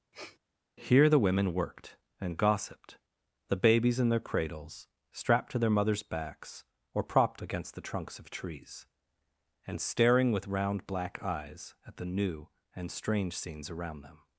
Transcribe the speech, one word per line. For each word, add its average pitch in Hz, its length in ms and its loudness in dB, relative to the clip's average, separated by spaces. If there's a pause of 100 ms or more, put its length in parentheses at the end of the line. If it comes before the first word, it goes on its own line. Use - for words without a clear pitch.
(800)
Here 139 280 8
the 147 100 6
women 95 340 4
worked - 440 -6 (240)
and 87 160 -4
gossiped, - 640 -2 (500)
the 95 80 0
babies 117 420 4
in 120 120 2
their 117 100 2
cradles, 80 680 -6 (240)
strapped - 400 0
to 120 80 -2
their 113 100 4
mothers' 104 340 2
backs, - 600 -8 (320)
or 104 80 0
propped - 400 2
against 90 340 -6
the - 60 -10
trunks - 380 -8
of 82 100 -20
trees, - 560 -10 (800)
and 90 140 -8
staring 123 540 4
with 98 140 -2
round 98 380 -2
black 90 380 -6
eyes 78 520 -6 (120)
at 110 80 -16
the 90 100 -8
new 90 440 -4 (260)
and 90 160 -8
strange 101 440 -4
scenes 78 340 -10
around 82 320 -8
them. 73 180 -20 (180)